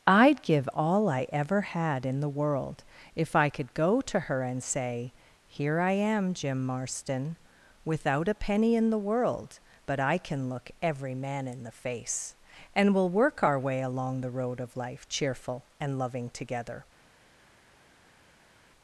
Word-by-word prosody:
I'd 255 +9 +9
give 145 -6 +3
all 190 +7 +3
I 130 -4 0
ever 145 +8 +1
had 155 -8 -2
in 130 +2 -1
the 150 - -1
world 145 -1 -2 0.3
if 160 +1 -2
I 150 -3 +7
could 145 -3 -5
go 190 +12 +3
to 205 - 0
her 135 -5 -2
and 125 0 -4
say, 125 -2 -3 0.3
"Here 150 +3 -1
I 185 +1 +3
am, 205 -1 +2
Jim 135 -6 -3
Marston, 130 +4 -4 0.5
without 155 +2 0
a 210 - +3
penny 220 +3 +3
in 225 0 +4
the 215 -2 0
world, 225 +3 -1 0.3
but 140 -1 -1
I 140 +5 +3
can 150 -7 -5
look 125 -1 -8
every 140 -6 -2
man 135 0 -5
in 125 -1 -11
the 115 - -12
face, 120 0 -4 0.4
and 200 0 +7
we'll 190 -1 +4
work 250 +11 +3
our 140 -2 +5
way 130 0 -1
along 130 0 -3
the 130 -1 -5
road 125 0 -4
of 125 0 -10
life 125 +2 -8
cheerful 125 -3 -3
and 140 -3 -3
loving 125 -1 -4
together." 120 -3 -8
140 Hz, 160 wpm, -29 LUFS, 130-180 Hz, 0.5 s, I'd